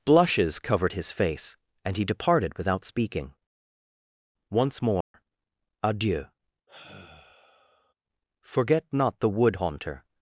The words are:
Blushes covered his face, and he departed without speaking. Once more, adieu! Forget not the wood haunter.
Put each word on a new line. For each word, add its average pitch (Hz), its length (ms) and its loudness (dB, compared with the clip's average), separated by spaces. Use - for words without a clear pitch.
Blushes 143 540 4
covered 92 340 0
his - 180 -6
face, - 440 -2
and 98 120 -2
he 104 80 0
departed 110 520 0
without 92 280 -2
speaking. 76 480 -4
Once 131 320 0
more, 104 400 -2
adieu! 104 420 -2
Forget 147 520 0
not 139 280 -2
the 113 80 0
wood 107 280 2
haunter. 78 500 -6